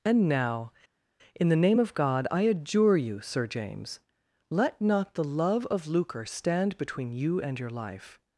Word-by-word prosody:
And 220 -3 +4
now, 120 -5 -1 0.6
in 175 - +2
the 165 - +5
name 185 +8 +5
of 235 -3 +2
God, 130 -3 +1
I 175 +3 +1
adjure 210 0 +4
you, 110 -7 -4
Sir 120 +3 -3
James, 110 -3 -8 0.5
let 220 - 0
not 200 -2 +1
the 165 - -1
love 170 - 0
of 195 -6 -2
lucre 155 -8 -2
stand 180 - -1
between 135 -4 -6
you 155 +9 -1
and 135 -5 -5
your 120 -1 -7
life. 105 -5 -11
160 Hz, 170 wpm, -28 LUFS, 125-195 Hz, 0.6 s, the